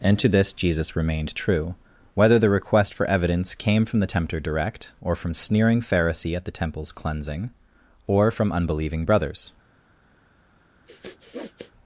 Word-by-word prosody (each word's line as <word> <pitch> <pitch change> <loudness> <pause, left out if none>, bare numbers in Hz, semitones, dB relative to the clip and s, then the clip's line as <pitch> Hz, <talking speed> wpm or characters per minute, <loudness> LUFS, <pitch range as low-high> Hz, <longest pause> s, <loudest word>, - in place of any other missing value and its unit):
And 100 +2 +4
to - - +4
this 100 0 +4
Jesus 85 -4 -1
remained 80 -2 -3
true, 80 +4 -1 0.4
whether 110 +3 +7
the 110 -1 +4
request 100 +1 +2
for - - -2
evidence 90 -1 0
came 110 +1 +2
from 110 0 -1
the 95 - +1
tempter 85 -3 -3
direct, 75 0 -5
or 85 - -1
from 85 -1 -6
sneering 115 +6 +3
Pharisee 85 -5 0
at 90 +3 -7
the 105 - -8
temple's 75 -3 -6
cleansing, 75 +7 -7 0.6
or 105 +3 +4
from 110 -4 -1
unbelieving 80 -1 -3
brothers. 105 +2 0
90 Hz, 140 wpm, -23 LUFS, 80-105 Hz, 0.6 s, whether